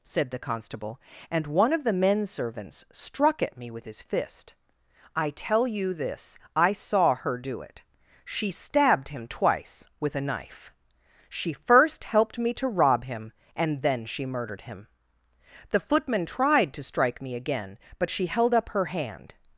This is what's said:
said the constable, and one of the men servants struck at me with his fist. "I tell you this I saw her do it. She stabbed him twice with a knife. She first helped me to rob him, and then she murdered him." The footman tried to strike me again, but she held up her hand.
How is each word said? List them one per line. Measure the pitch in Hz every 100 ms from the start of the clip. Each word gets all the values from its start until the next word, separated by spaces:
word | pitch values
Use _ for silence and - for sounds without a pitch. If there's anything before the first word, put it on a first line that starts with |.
said | - - 135
the | 127
constable, | - 113 - 113 107 120 - - -
and | 165 147
one | 156 233
of | 320
the | 247
men | 185 185 208
servants | 202 - 117 117 90 - -
struck | - - - 294 302
at | - 123
me | 120
with | 113
his | 113 107
fist. | - 185 - - - _ _ _ _ _ -
"I | - 156
tell | 143 - 220 254
you | 208 190
this | 170 127 - - - -
I | 156 175
saw | 208 - 202 170
her | 123 - 123
do | 135 110
it. | 71 - _ _ _ _
She | - - 208
stabbed | - - 285 277 160 131
him | 143 117
twice | - 180 85 - - - _
with | 147
a | 139
knife. | 139 110 - - - _ _ _ _ _ _
She | - 170
first | 143 - 247 311 -
helped | - 214 220 -
me | 233
to | 240 262
rob | 190 143 123
him, | 123 117 110 _ _
and | - 165 143
then | 139 127 113
she | -
murdered | 131 127 113 98
him." | - 98 107 _ _ _ _ _ _ - -
The | 196
footman | - 302 302 220
tried | 165 - 269 302 160
to | 139
strike | 135 - 127 -
me | 135 123
again, | 131 131 95 98 - -
but | 175
she | - 180
held | 233 233
up | 233 -
her | 202 170
hand. | 165 123 87 - - _